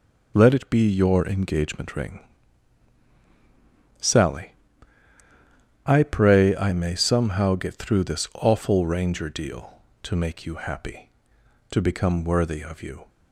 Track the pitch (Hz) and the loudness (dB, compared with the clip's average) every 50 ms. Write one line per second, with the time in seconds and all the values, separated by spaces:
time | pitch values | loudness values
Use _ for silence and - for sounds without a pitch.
0 | _ _ _ _ _ _ _ 107 110 123 135 127 - _ 117 117 113 107 98 95 | _ _ _ _ _ _ _ 6 6 6 6 2 -2 _ 0 2 2 2 2 2
1 | 95 92 92 92 87 - 98 95 95 - - 78 76 - - - - - - - | 2 4 4 2 2 0 -4 -4 -4 -2 -2 -2 -2 -4 -6 -12 -12 -10 -8 -8
2 | 65 52 - - - _ _ _ _ _ _ _ _ _ _ _ _ _ _ _ | -8 -8 -12 -18 -20 _ _ _ _ _ _ _ _ _ _ _ _ _ _ _
3 | _ _ _ _ _ _ _ _ _ _ _ _ _ _ _ _ _ _ _ _ | _ _ _ _ _ _ _ _ _ _ _ _ _ _ _ _ _ _ _ _
4 | - - - 123 98 78 67 71 - - _ _ _ _ _ _ - _ _ _ | -6 2 4 4 2 2 -2 -6 -14 -16 _ _ _ _ _ _ -20 _ _ _
5 | _ _ _ - _ _ _ _ _ _ _ _ _ _ _ _ _ - 139 147 | _ _ _ -20 _ _ _ _ _ _ _ _ _ _ _ _ _ 2 2 2
6 | 147 147 - - 107 104 101 98 95 98 98 - 95 101 92 87 87 85 87 - | 2 0 0 2 6 6 8 8 6 4 2 0 -2 -2 -2 -2 -4 -4 -4 -4
7 | - - 123 120 120 107 90 98 101 95 95 90 - 87 - _ - - 113 98 | -2 0 0 0 0 0 -2 0 0 0 0 -2 -4 -10 -10 _ -4 0 0 0
8 | 90 - 80 - - - _ - - 113 110 104 - - 104 92 87 82 85 90 | 0 -2 -4 -6 -8 -10 _ -2 0 0 0 0 0 0 0 0 2 0 -2 -2
9 | 90 90 87 - 82 78 - - 80 67 62 60 - - - _ _ _ _ _ | -2 -2 -2 -4 -6 -8 -8 -8 -8 -8 -10 -14 -16 -20 -20 _ _ _ _ _
10 | - - 90 87 85 82 - - - 82 80 - - - 76 - - 73 - - | -10 -6 -4 -2 -2 -4 -6 -8 -12 -12 -12 -10 -10 -10 -10 -10 -10 -14 -14 -16
11 | - _ _ _ _ _ _ _ _ _ _ _ _ _ - 110 90 90 87 - | -20 _ _ _ _ _ _ _ _ _ _ _ _ _ -2 0 0 0 -2 0
12 | 101 92 87 85 82 85 87 85 85 82 78 76 76 78 78 - - 73 - - | -2 -2 -2 -2 -2 0 0 0 0 -2 -4 -10 -10 -14 -14 -14 -14 -14 -14 -16
13 | - _ _ _ _ _ | -20 _ _ _ _ _